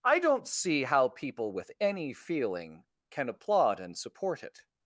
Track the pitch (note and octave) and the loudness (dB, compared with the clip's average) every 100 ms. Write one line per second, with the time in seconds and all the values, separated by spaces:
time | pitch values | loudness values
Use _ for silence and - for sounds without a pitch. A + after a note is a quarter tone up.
0 | B3 D#4+ E4+ C4 - - F#3 D3 B2+ C#3 | 4 4 4 2 0 -4 0 0 2 4
1 | B2+ - C#3 - A2 F#2+ E2+ - G3+ G3 | 4 0 -10 -6 -6 -6 -10 -2 -2 -2
2 | D3 A2+ - D#3+ A2+ F2+ E2 D#2+ _ _ | -8 -10 -6 -2 -2 -4 -8 -18 _ _
3 | _ - B2 G#2 - G#3 B2 G2 F2+ F2 | _ -6 -6 -6 0 4 4 2 -8 -12
4 | - - F#3+ E3 - - _ _ | -14 -8 -6 -6 -10 -18 _ _